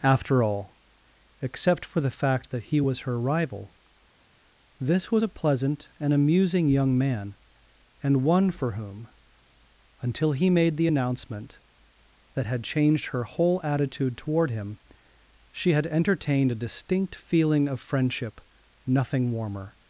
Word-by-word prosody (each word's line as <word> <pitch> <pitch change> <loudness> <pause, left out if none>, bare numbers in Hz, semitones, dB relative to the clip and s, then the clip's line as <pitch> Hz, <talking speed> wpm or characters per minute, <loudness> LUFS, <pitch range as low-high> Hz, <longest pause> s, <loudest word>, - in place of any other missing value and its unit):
After 135 -1 +4
all, 100 -3 -2 0.7
except 165 +7 +1
for 165 - -2
the 135 - 0
fact 130 0 -1
that 125 -3 -6
he 150 +7 +1
was 135 -2 0
her 120 -1 -4
rival, 125 -8 -2 1.1
this 170 +8 +1
was 220 -1 +3
a 225 - +1
pleasant 145 -4 -1
and 145 0 0
amusing 165 +3 +4
young 135 -2 +3
man, 115 -7 -1 0.7
and 140 -2 +3
one 180 +6 +4
for 145 -9 -3
whom, 105 +1 -10 0.9
until 150 +5 0
he 185 +7 +2
made 165 -3 +4
the 165 0 +2
announcement 125 -7 -2 0.8
that 135 -5 -2
had 120 0 -3
changed 150 +3 +2
her 125 -2 -3
whole 175 - +1
attitude 140 -4 -1
toward 155 +1 0
him, 105 -2 -7 0.7
she 175 - +1
had 150 +1 +2
entertained 150 -6 +2
a 120 0 -7
distinct 185 +10 -3
feeling 155 -3 +2
of 135 -3 -5
friendship 130 -5 -2 0.5
nothing 130 -1 +1
warmer. 100 -3 -7
135 Hz, 140 wpm, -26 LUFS, 120-155 Hz, 1.1 s, After